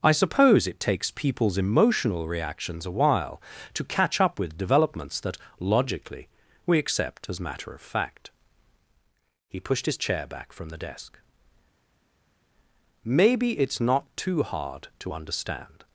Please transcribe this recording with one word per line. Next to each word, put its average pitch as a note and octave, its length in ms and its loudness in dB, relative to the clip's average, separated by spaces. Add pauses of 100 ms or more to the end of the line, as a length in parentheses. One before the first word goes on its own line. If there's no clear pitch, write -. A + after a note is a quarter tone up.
I D#3 80 6
suppose F#3+ 560 6
it F2+ 120 -8
takes - 320 -2
people's A2+ 460 0
emotional G2+ 680 2
reactions E2 580 -6
a F2+ 60 -6
while A2 500 0 (340)
to - 80 -6
catch - 360 -2
up F#3+ 200 2
with D#2+ 180 -4
developments F#2+ 640 0
that, - 180 -6 (220)
logically, G2+ 720 -2 (360)
we E3+ 140 4
accept - 500 -4
as F2 100 -6
matter D#2+ 360 -8
of - 80 -18
fact." - 480 -6 (1160)
He F#2+ 120 -8
pushed - 260 -2
his D3+ 120 -2
chair D#2 280 -4
back - 260 -12
from E2 180 -12
the E2 80 -10
desk, - 420 -14 (1800)
"Maybe G#3+ 540 4
it's C3+ 220 -2
not B2+ 240 2 (120)
too F3 260 -2
hard C#2+ 460 -6 (120)
to F2+ 120 -8
understand. - 720 -8 (100)